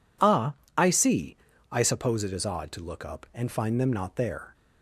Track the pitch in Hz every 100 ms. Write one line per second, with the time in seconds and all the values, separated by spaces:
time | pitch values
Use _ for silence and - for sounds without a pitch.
0 | _ _ 202 180 120 - _ - 180 170
1 | 269 180 69 - _ _ _ 123 117 117
2 | 127 113 101 92 104 87 73 - 82 80
3 | 76 78 - - 123 - 110 117 131 110
4 | 92 - 117 71 - _ _ _